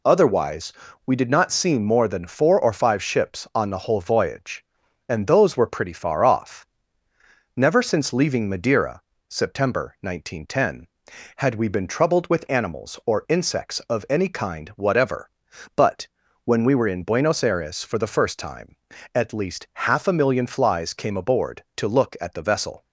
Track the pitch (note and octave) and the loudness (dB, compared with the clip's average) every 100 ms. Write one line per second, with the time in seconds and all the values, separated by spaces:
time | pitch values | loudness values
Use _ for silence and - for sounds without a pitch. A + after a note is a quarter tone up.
0 | C3 F3 D3 F#2+ D2 D2+ - - - - | 4 6 4 2 -2 -6 -12 -16 -20 -14
1 | - B2+ B2 D3 - - F#3 C3+ G#2 A#2 | -2 0 2 2 2 0 0 2 2 2
2 | A2 F#2+ F2 - D3+ F#3+ A#2 G2+ B2 G#2 | 2 -2 -8 0 4 4 2 2 0 0
3 | - C3+ - - - A2+ G#2 F#2 - G#2+ | -2 -2 -2 -6 -6 -2 -2 -4 -2 -2
4 | F2+ A2+ F2 - - - _ _ _ _ | 2 2 2 -4 -14 -16 _ _ _ _
5 | - A2+ G2+ F#3 G3 - A2+ - F#2+ E2 | -4 -2 4 4 4 2 0 0 -8 -4
6 | F2 D#2 B2 C#2+ - - _ _ _ _ | -4 2 4 2 -2 -20 _ _ _ _
7 | _ _ _ _ _ - C3+ A3+ A#3+ E3+ | _ _ _ _ _ 0 4 4 2 -2
8 | C3+ B2 D3+ B2+ G#2 G2 A#2 C3+ C#2+ B1 | 0 0 0 0 -2 -2 2 2 0 -8
9 | _ _ _ - G2 - C3+ F#2+ C2+ _ | _ _ _ -4 -4 0 -2 -2 -6 _
10 | G2 F2+ - E2+ D2+ C3+ A#2 B1+ - _ | -8 -8 -8 -12 -6 -2 -2 -4 -18 _
11 | - - - - C3+ G#2+ A2 G2 F#2 - | -20 -20 -20 -2 -2 0 -2 -2 -4 0
12 | E3 F3 E3+ E3 - C3 G2+ C#2 G#1+ - | 2 2 2 -2 0 -2 -2 -8 -14 -6
13 | - G#2 - E3+ E3+ F#2+ - - - A2+ | -2 -2 0 0 0 -6 -6 -12 -4 -6
14 | - D3 F#3+ - G2 D#2+ D2+ - G2+ G#2 | -2 0 0 -2 -6 -6 -12 -2 2 2
15 | B2+ - - _ _ - - - B2+ - | 2 -4 -12 _ _ -20 -6 2 2 2
16 | - _ _ _ - A#2 A#2 C#3 A2+ F2+ | -18 _ _ _ 0 2 4 2 2 -2
17 | F2 A#2 D#3 E3 A#2+ F#2 D2+ - - A2+ | -2 0 2 2 0 0 -4 -10 -6 -4
18 | A2 - A#2 - D#2 B1+ - _ _ - | -2 0 0 -2 -10 -12 -18 _ _ -20
19 | - B2+ A#2 A2 F#2+ - - - A2+ C#3 | -4 -2 -2 -4 -4 -6 -14 -6 0 0
20 | - E3+ C3+ B2+ B2 - B2 F2 E2 - | 2 2 2 2 -2 0 0 0 -4 -8
21 | A2 F#2+ F2+ B2+ C#2 A#1+ _ - G#2+ B2 | -6 -4 0 0 0 -6 _ -6 0 2
22 | A#2+ - F2 F2 D#2+ G#2 - - _ | 0 -4 -10 -4 -2 -2 -2 -10 _